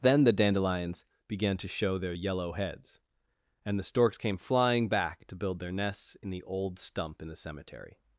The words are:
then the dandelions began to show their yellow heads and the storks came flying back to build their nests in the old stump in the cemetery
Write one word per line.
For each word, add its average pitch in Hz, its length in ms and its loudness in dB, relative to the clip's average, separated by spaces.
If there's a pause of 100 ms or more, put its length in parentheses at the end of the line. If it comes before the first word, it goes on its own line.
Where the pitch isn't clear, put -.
then 139 220 6
the 120 100 8
dandelions 95 720 2 (220)
began 101 300 0
to 98 100 -8
show 95 300 0
their 90 160 -2
yellow 87 420 -2
heads 85 460 -6 (640)
and 101 140 0
the 95 60 -2
storks 120 340 4
came 101 200 -2
flying 123 500 2
back 92 400 -2
to 92 80 -12
build 92 240 -4
their 90 120 -6
nests 98 500 -4
in 101 80 -8
the 92 120 -6
old 95 360 -4
stump 82 420 -6
in 80 80 -10
the 80 80 -10
cemetery 65 640 -12 (180)